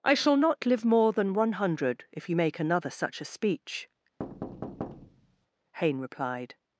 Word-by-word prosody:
"I 275 - +6
shall 290 +1 +5
not 300 0 +3
live 245 -2 +3
more 230 -1 +5
than 195 -3 0
one 225 +1 +3
hundred 160 -11 -1
if 155 - -12
you 170 - -1
make 165 -2 +1
another 165 -2 0
such - - -5
a - - -9
speech," - - -4 1.8
Hayne 150 -5 0
replied. 125 -2 -7
180 Hz, 150 wpm, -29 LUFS, 150-230 Hz, 1.8 s, I